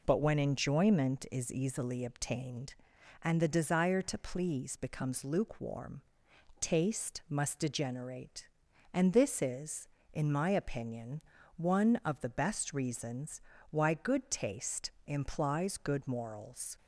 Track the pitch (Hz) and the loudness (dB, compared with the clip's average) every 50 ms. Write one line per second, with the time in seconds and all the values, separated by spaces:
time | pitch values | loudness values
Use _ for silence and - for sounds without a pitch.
0 | _ - 135 101 143 151 151 147 143 143 139 - - 147 139 156 185 220 214 156 | _ 4 4 4 4 4 4 4 4 2 2 0 0 2 4 4 6 6 6 6
1 | 131 131 135 135 - - - 131 123 - - 131 131 131 127 - 127 123 123 123 | 4 2 0 -2 -6 -6 -6 -4 -4 -4 -4 -2 -2 -2 -2 -4 -4 -4 -4 -4
2 | 123 120 - - - - 120 120 131 127 123 120 131 - - - - _ _ _ | -6 -8 -6 -8 -4 -4 -4 -4 -4 -8 -10 -10 -10 -12 -14 -20 -20 _ _ _
3 | - - - - - 165 165 165 165 160 139 170 156 - 170 160 170 180 185 190 | -20 -20 -20 -4 0 2 4 4 4 4 4 2 2 4 2 4 4 4 2 2
4 | 185 - - - - - - 180 180 180 151 127 135 - - - - 127 - - | 0 -2 -6 -6 -8 -6 -4 -2 0 0 0 -2 -4 -6 -8 -8 -8 -8 -6 -4
5 | 135 127 127 - - 135 147 180 226 - - - 127 113 - - - - - 139 | -4 -4 -4 -4 -4 0 0 0 0 -2 -6 -10 -8 -8 -8 -8 -10 -12 -12 -14
6 | _ _ _ _ _ _ - - - - - - - - 185 160 165 208 226 - | _ _ _ _ _ _ -20 -20 -20 -20 -8 -8 -2 2 2 4 4 2 0 -2
7 | - - - - - - 147 143 143 - - - - 151 135 - 147 127 123 127 | -6 -8 -8 -12 -8 -4 -2 -2 -2 -2 -2 -2 -4 -2 0 -2 -2 -2 -4 -6
8 | 123 127 127 127 151 - _ - - - _ _ _ _ _ - _ - - 180 | -8 -8 -10 -10 -12 -14 _ -18 -18 -18 _ _ _ _ _ -20 _ -4 2 4
9 | 180 185 175 233 277 277 - - 156 131 123 131 151 156 - - - - - _ | 4 8 8 8 6 6 2 0 0 -2 -2 -6 -8 -8 -10 -10 -10 -14 -20 _
10 | _ _ - 156 151 147 147 143 151 185 202 185 - - - 123 117 117 113 117 | _ _ -4 0 0 2 2 2 2 2 2 2 0 -2 -4 -4 -4 -6 -8 -10
11 | 113 120 143 156 - - _ - - - - - 165 175 185 196 208 226 240 - | -10 -10 -10 -10 -12 -16 _ -20 -20 -20 -8 -2 0 2 4 4 6 6 4 4
12 | - 160 143 - - 123 - - 139 185 220 - - - - 139 131 123 117 - | 2 -2 -4 -2 -6 -4 -2 0 0 0 0 -2 -6 -4 -2 -2 -2 -2 -4 -6
13 | - 117 120 127 147 - - - - - - - - - - 156 151 156 165 156 | -8 -8 -8 -8 -8 -8 -10 -16 -18 -20 -20 -20 -16 -6 0 2 2 2 2 0
14 | - - 262 285 - - - - - 110 95 107 - - - - - - _ - | 0 0 0 0 0 -4 -6 -4 -4 -4 -4 -6 -8 -8 -8 -8 -10 -12 _ -14
15 | - - 143 143 135 - - - 156 139 143 160 185 196 - - - - 143 139 | -8 -4 -4 -2 -2 -4 -2 0 0 0 2 0 0 -2 -4 -4 -2 -2 -2 -2
16 | - 135 123 120 117 113 107 104 104 113 123 - - - - - _ | -2 -4 -4 -4 -4 -8 -10 -10 -12 -14 -12 -10 -10 -10 -10 -12 _